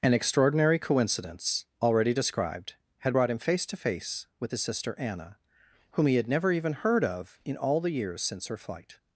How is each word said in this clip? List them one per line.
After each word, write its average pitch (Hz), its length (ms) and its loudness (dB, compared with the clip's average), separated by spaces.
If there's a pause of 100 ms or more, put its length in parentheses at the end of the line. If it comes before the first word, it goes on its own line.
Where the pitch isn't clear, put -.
An 123 120 6
extraordinary 151 640 4
coincidence, 101 880 0 (120)
already 113 320 4
described, 107 640 -4 (280)
had 131 120 0
brought 123 200 2
him 117 80 -4
face 180 280 -2
to - 80 -8
face - 520 -6 (120)
with - 140 -6
his 120 100 -6
sister - 380 -6
Anna, 95 380 -8 (560)
whom 156 120 2
he 131 120 6
had 113 120 0
never 165 220 2
even 165 220 -2
heard 220 300 2
of 92 420 -4
in 135 120 -4
all 147 240 0
the 175 80 -2
years 104 320 -4
since 95 240 -8
her 90 140 -8
flight. - 400 -14 (160)